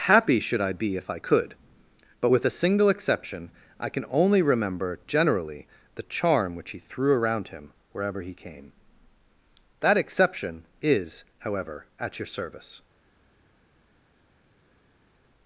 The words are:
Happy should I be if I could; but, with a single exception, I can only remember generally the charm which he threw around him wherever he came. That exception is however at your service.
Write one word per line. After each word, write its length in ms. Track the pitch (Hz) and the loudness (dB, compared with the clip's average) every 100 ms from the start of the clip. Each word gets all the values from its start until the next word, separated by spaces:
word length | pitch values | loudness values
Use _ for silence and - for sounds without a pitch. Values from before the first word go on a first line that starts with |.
Happy 340 | - 214 220 117 | 6 4 6 0
should 220 | - 113 | 0 -2
I 120 | 98 | -2
be 220 | 90 107 | -2 -4
if 160 | 92 - | -4 -6
I 80 | 85 | -10
could; 400 | - 135 - - _ _ _ _ _ _ | 2 2 2 -12 _ _ _ _ _ _
but, 100 | 123 | 2
with 160 | 123 | 4
a 60 | 143 | 2
single 400 | - 175 202 208 | 0 2 4 4
exception, 600 | 196 - 113 - 92 87 - - _ | 2 0 -2 -4 -10 -12 -18 -20 _
I 80 | 117 | -6
can 160 | - - | -6 -2
only 320 | 135 190 202 | 2 4 4
remember 580 | 147 120 101 90 92 85 - | 4 2 0 -2 -4 -6 -2
generally 600 | 151 165 104 78 73 - - _ | 2 2 0 -2 -10 -16 -20 _
the 80 | - | -14
charm 520 | - - 170 135 92 | -10 -2 2 2 0
which 180 | 85 - | -6 -12
he 60 | 90 | -16
threw 360 | - - 139 | -12 -2 2
around 340 | 131 113 113 92 | 2 2 -2 -4
him 240 | 80 73 _ _ | -12 -16 _ _
wherever 260 | 101 101 95 | -6 -4 -4
he 140 | 90 | -10
came. 400 | 87 90 73 69 _ _ _ - _ _ _ _ _ _ _ | -12 -16 -16 -20 _ _ _ -20 _ _ _ _ _ _ _
That 180 | 156 202 | 2 2
exception 640 | - - 185 - 90 80 - _ | 2 2 2 2 -8 -8 -16 _
is 440 | 151 117 87 - - _ | 2 2 2 -12 -20 _
however 440 | 113 98 82 76 - _ | -6 -6 -6 -12 -16 _
at 180 | 110 - | -8 -8
your 80 | |
service. 560 | 110 - 85 73 - - _ _ _ _ _ _ _ _ _ _ _ _ _ _ _ _ _ _ _ _ _ _ _ _ _ _ | -8 -8 -8 -10 -18 -18 _ _ _ _ _ _ _ _ _ _ _ _ _ _ _ _ _ _ _ _ _ _ _ _ _ _